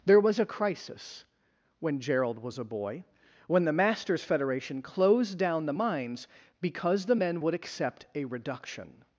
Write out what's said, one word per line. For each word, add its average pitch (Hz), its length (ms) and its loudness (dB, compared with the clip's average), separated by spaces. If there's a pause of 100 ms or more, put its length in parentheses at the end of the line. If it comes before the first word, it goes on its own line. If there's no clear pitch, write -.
There 196 140 10
was 214 200 4
a 214 60 2
crisis - 800 -6 (540)
when 147 200 -2
Gerald 123 400 0
was 120 180 -8
a 127 60 -8
boy, 110 400 -6 (440)
when 175 180 4
the 151 80 2
Masters' 190 500 2
Federation 135 580 -2
closed 196 560 2
down 165 300 0
the 143 60 -2
mines 143 540 -4 (360)
because 180 440 -2
the 240 100 4
men 175 280 0
would 160 160 0
accept - 580 -6
a 147 120 -4
reduction. 120 800 -10 (140)